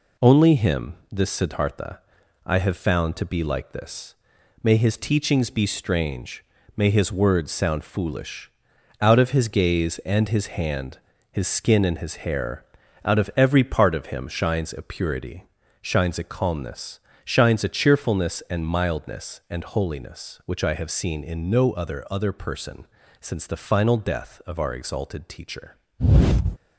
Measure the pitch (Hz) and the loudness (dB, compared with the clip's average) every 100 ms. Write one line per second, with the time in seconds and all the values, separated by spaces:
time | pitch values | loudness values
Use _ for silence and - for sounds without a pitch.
0 | _ _ 123 143 165 143 98 67 58 82 | _ _ 8 8 8 6 2 0 -4 -14
1 | _ 98 95 - 85 - 73 - 50 - | _ -4 -4 -2 -4 -2 -4 -4 -12 -12
2 | _ _ _ _ - 92 92 87 - 87 | _ _ _ _ -2 0 0 -2 0 0
3 | 82 78 87 87 76 69 - - - - | 0 -4 -4 -4 -2 -4 -6 -14 -12 -16
4 | - _ _ _ _ _ 117 110 117 - | -18 _ _ _ _ _ 2 4 4 0
5 | - 147 - 139 120 110 101 - - 87 | -2 -2 2 0 0 0 -2 -2 -2 0
6 | 78 64 58 - _ _ _ - 104 107 | 0 -6 -12 -16 _ _ _ 0 2 2
7 | 92 92 101 90 78 - 87 78 - - | 0 2 4 2 0 -2 -2 -2 -6 -6
8 | 85 65 - - - _ _ _ _ _ | -4 -6 -10 -16 -18 _ _ _ _ _
9 | 107 117 123 143 113 101 87 87 82 - | 4 6 6 2 2 2 2 2 0 -4
10 | - 104 107 110 - - 80 69 67 - | -2 0 2 0 -2 -6 -4 -4 -8 -14
11 | _ _ _ - 92 - - 107 95 78 | _ _ _ -6 -4 -2 2 4 4 0
12 | 82 - 87 71 60 62 _ _ _ _ | -6 -8 -6 -4 -4 -8 _ _ _ _
13 | - 104 101 - 131 139 127 - 98 78 | 0 2 2 2 4 4 4 4 4 4
14 | - 67 67 - 85 82 80 - - - | -6 -8 -8 -4 -2 -2 -4 -10 -14 -6
15 | 87 67 64 87 - _ _ _ - 104 | -4 -4 -8 -16 -20 _ _ _ -2 0
16 | 90 85 85 - 92 78 60 - - - | 0 -2 -8 -4 -4 -2 -8 -12 -16 -18
17 | _ _ - - 117 110 98 - 143 143 | _ _ -2 4 4 4 -2 0 4 4
18 | - 98 85 - - 87 80 87 87 78 | 2 0 -2 -6 -8 -4 -2 0 0 -4
19 | - 52 - - _ 87 - 110 92 73 | -8 -14 -14 -18 _ -10 -4 -2 -2 -6
20 | 57 - - - - 90 85 78 80 - | -12 -16 -20 -16 -8 -4 -2 -2 -6 -6
21 | 90 78 71 82 85 117 127 - 80 71 | -6 -6 -6 -6 0 2 2 -2 -6 -8
22 | - 98 104 - - 69 - - - _ | -8 -4 -4 -6 -10 -10 -12 -16 -20 _
23 | _ _ - 85 - - - 101 107 120 | _ _ -10 -10 -8 -10 0 2 2 0
24 | 98 65 - - - 85 71 62 - 67 | -2 -6 -8 -20 -12 -6 -6 -6 -8 -8
25 | 69 76 78 - 78 - - _ _ _ | -8 -10 -12 -18 -14 -16 -16 _ _ _
26 | - - - - - - _ | 6 6 6 2 0 -6 _